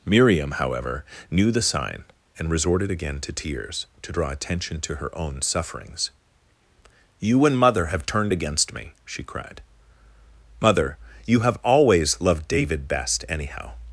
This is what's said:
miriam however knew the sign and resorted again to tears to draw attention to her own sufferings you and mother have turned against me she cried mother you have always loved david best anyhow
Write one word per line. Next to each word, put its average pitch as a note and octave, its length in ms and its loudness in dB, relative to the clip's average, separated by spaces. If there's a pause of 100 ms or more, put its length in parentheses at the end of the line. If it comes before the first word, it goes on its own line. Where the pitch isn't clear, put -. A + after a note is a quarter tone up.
miriam F#2 460 4
however B1+ 540 -4 (240)
knew G2+ 220 2
the A2+ 100 0
sign G1+ 420 -4 (360)
and D#2+ 100 -4
resorted F2 420 0
again D#2 300 -6
to - 120 -8
tears C2+ 540 -8 (160)
to - 100 -12
draw D2+ 180 -2
attention E2+ 500 -6
to D2+ 160 -6
her C#2+ 200 -8
own C#2+ 260 -6
sufferings - 680 -4 (1080)
you B2 260 4
and C#3+ 140 4
mother A#2 280 4
have D#2 200 -4
turned G#2 260 0
against D#2 420 -2
me - 200 -14 (120)
she - 200 -12
cried - 360 -12 (1000)
mother E2+ 380 4 (260)
you A#2 160 4
have A2+ 240 0
always A2+ 560 6
loved F2 260 2
david D2 400 -2
best C2+ 420 -4
anyhow - 500 -8 (140)